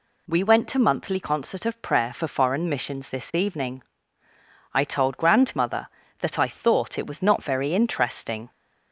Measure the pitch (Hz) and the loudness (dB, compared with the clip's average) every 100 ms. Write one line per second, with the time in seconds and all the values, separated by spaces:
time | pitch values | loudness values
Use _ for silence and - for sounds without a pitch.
0 | _ _ - 170 190 220 - 269 196 139 | _ _ -2 0 4 4 4 2 2 2
1 | - 190 - 151 135 185 226 - - 135 | -2 -6 -2 -4 -4 -6 -6 -6 0 0
2 | 120 - 156 - 131 139 175 139 - 139 | 0 -4 -4 0 2 2 -2 -2 -4 -6
3 | - 131 - 170 202 156 127 131 _ _ | -6 -8 -4 -2 -2 -2 -6 -6 _ _
4 | _ _ _ _ _ _ _ 131 143 - | _ _ _ _ _ _ _ -2 0 0
5 | 131 131 165 214 262 143 120 110 - _ | 0 2 4 4 4 2 -2 -2 -8 _
6 | _ _ 165 - 127 - 233 180 117 - | _ _ -4 0 -2 0 2 2 0 -6
7 | - 147 196 - - 131 139 180 233 - | -6 -2 2 2 0 -2 0 0 0 0
8 | 120 - - 110 117 _ _ _ _ | -2 -2 -6 -8 -8 _ _ _ _